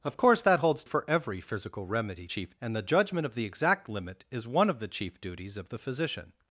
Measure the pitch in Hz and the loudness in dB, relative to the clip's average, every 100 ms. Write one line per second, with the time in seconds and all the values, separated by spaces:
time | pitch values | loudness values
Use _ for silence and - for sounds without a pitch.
0 | 143 - 247 226 196 175 160 147 - 151 | -6 4 6 6 6 6 4 2 0 -2
1 | 147 165 139 95 - 104 92 - 92 110 | 2 0 0 -8 -6 -6 -6 -8 -2 -2
2 | 107 90 87 - 87 _ 120 110 98 165 | -2 -8 -8 -6 -8 _ -4 -4 2 2
3 | 202 175 147 113 107 - 160 190 - 104 | 4 -2 -4 -4 -6 0 2 2 -2 -6
4 | 90 95 - 123 113 143 208 131 107 - | -6 -12 -10 -10 -2 2 2 0 -6 -6
5 | 92 - 92 87 95 98 92 117 - 127 | -8 -8 -10 -10 -10 -10 -10 -10 -8 -4
6 | 160 - 82 _ _ | -4 -6 -12 _ _